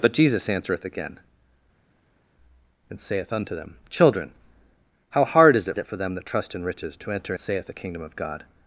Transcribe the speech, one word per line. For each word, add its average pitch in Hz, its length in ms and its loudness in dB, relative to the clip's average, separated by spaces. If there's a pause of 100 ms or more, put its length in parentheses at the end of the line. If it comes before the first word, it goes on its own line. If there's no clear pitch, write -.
But 117 120 2
Jesus 135 360 2
answereth 92 340 -2
again, 92 360 -10 (1700)
and 104 100 -12
saith 95 320 -4
unto 104 240 -4
them, 80 220 -14 (120)
Children, 98 420 4 (760)
how 143 140 2
hard 156 320 8
is 95 100 0
it 95 120 -4
it 101 120 -6
for 107 100 -10
them 95 180 -4
that 92 120 -10
trust - 280 -4
in 90 100 -6
riches 85 340 -6
to - 140 -8
enter 98 260 -4
saith 98 320 -4
the - 80 -14
kingdom 85 300 -10
of 78 140 -14
God! 76 280 -8 (220)